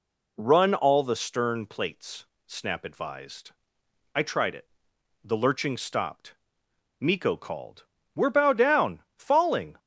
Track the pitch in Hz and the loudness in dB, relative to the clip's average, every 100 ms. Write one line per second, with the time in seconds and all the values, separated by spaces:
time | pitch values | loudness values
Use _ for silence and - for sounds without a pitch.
0 | _ _ _ - 110 160 196 202 139 143 | _ _ _ -8 4 6 6 4 4 4
1 | 131 113 - 127 120 117 104 - 92 - | 2 -4 -2 -2 -2 -2 -8 -6 -6 -6
2 | - - _ _ _ - 107 85 82 - | -16 -16 _ _ _ -10 -6 -6 -8 -10
3 | 76 69 69 - - _ _ _ _ _ | -10 -10 -16 -18 -20 _ _ _ _ _
4 | _ 147 156 151 104 80 _ _ _ _ | _ -4 -2 -2 -2 -4 _ _ _ _
5 | _ _ 107 110 127 139 151 123 - 117 | _ _ -4 0 2 0 -4 -4 -4 -4
6 | 85 - - _ _ _ _ _ _ _ | -4 -8 -20 _ _ _ _ _ _ _
7 | 139 190 - 82 - 78 57 - _ _ | -2 0 -2 -4 -8 -10 -10 -18 _ _
8 | _ - 262 285 285 226 262 302 127 80 | _ -2 2 4 2 4 4 4 0 -4
9 | _ _ - 294 339 170 78 76 | _ _ 2 2 4 -2 -4 -14